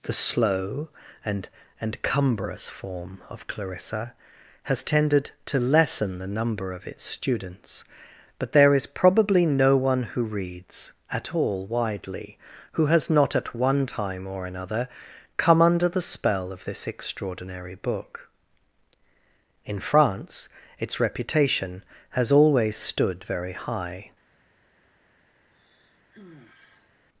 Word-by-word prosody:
The - - -4
slow 110 +7 +1 0.3
and 100 -3 -4 0.3
and 110 -1 -5
cumbrous 130 -7 0
form 95 0 -10
of - - -13
Clarissa 105 +4 -6 0.5
has - - +1
tended 150 -2 +3 0.2
to 135 - +1
lessen 125 - +4
the 95 +1 -8
number 105 -2 -3
of 90 -1 -11
its - - -8
students, 95 -8 -4 0.6
but - - -5
there 140 -1 +8
is 140 - +3
probably 190 -1 +5
no 135 -3 +5
one 130 -1 +1
who 120 +1 -3
reads 95 -5 -7 0.2
at - - -4
all 95 -1 -1
widely 115 -3 -4 0.3
who 155 - +2
has 160 -3 +3
not 150 -3 +4
at - - -1
one 135 +3 +2
time 95 -6 -5
or 95 -1 -6
another 95 +7 -4 0.5
come 165 0 +6
under 170 +1 +5
the 185 +1 -1
spell 95 - +1
of 95 - -12
this - - -5
extraordinary 90 -1 -7
book. 95 - -6 1.4
In 105 -1 -5
France 140 -5 +2 0.3
its - - -3
reputation 95 -11 +1 0.3
has 125 -1 +1
always 140 -7 +6
stood 95 0 0
very 90 0 -5
high. 90 +1 -7
110 Hz, 115 wpm, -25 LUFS, 95-140 Hz, 1.4 s, there